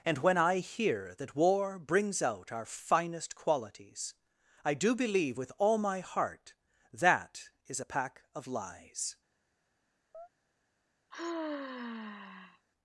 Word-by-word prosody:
And 165 -2 +3
when 185 +3 +6
I 175 +3 +5
hear 180 - -1
that 140 0 -9
war 195 +5 +4
brings 190 +4 +2
out 95 -3 -2
Our 115 -1 -6
finest 165 +7 0
qualities, 110 -10 -3 0.5
I 150 - +3
do 210 - +3
believe 190 - +1
with 130 0 -7
all 210 +3 +5
my 195 -3 0
heart - - -4 0.4
That 440 - +4 0.2
is - - -4
a - - -3
pack - - -4
of - - -10
lies. - - -5
170 Hz, 110 wpm, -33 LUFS, 135-195 Hz, 0.5 s, when